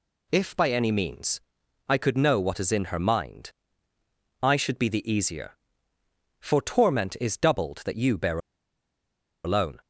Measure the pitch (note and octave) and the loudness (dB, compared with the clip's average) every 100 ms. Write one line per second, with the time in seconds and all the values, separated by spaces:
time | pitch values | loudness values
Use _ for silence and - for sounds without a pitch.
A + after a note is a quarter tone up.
0 | _ _ _ F3 G3 - D#3 B2 A#2 G#2 | _ _ _ -2 0 0 0 2 2 2
1 | E2+ B1 - - _ _ _ _ - C3+ | 0 -4 -8 -8 _ _ _ _ -2 0
2 | C#3+ B2 D3 A#2 F#2 F2+ F2+ G#2+ F#2 F2 | 0 2 4 4 0 -2 0 0 0 0
3 | F#2+ A2+ C2 G1+ - _ _ _ _ _ | 0 0 -2 -14 -20 _ _ _ _ _
4 | _ _ _ _ C3 C#3+ - C3 A#2 G#2+ | _ _ _ _ 0 2 0 0 0 0
5 | A2+ G#2+ F#2 D#2 G1+ _ _ _ _ _ | 0 0 -2 -6 -12 _ _ _ _ _
6 | _ _ _ _ - D3 - - G#3+ B2+ | _ _ _ _ 0 0 2 2 4 2
7 | F#2+ - A#2 - D#3+ - D2+ D2 - G#2 | -2 -4 -4 2 0 2 -4 -6 -8 -2
8 | B2+ F#2+ F2+ E2 _ _ _ _ _ _ | 0 0 -2 -4 _ _ _ _ _ _
9 | _ _ _ _ E2+ G2+ E2 A#1+ | _ _ _ _ -2 0 0 -6